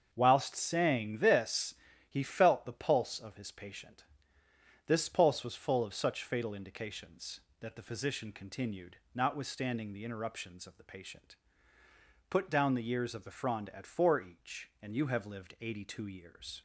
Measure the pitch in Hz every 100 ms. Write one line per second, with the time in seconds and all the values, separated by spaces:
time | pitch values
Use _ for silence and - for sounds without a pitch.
0 | _ 113 123 135 - - - 170 170 127
1 | 107 110 208 147 110 - - - - -
2 | _ 139 135 - 180 143 - - - 135
3 | - - 113 101 101 - 101 98 - 107
4 | _ - _ _ _ _ _ _ - 160
5 | - - 165 - 120 - - 127 107 -
6 | 131 - - 123 113 101 98 - 107 -
7 | 85 87 - - _ _ 113 - - 117
8 | 139 - 110 - 98 - 123 95 87 -
9 | _ 123 135 143 127 - 127 117 107 98
10 | 113 113 110 - 92 90 95 - - 95
11 | 90 - _ - _ _ _ _ - -
12 | _ _ _ 185 190 147 143 127 113 123
13 | 120 110 95 - 131 110 101 92 - -
14 | 175 143 92 87 - - - _ 107 113
15 | 147 123 104 101 92 - 113 107 101 -
16 | 104 95 85 - - -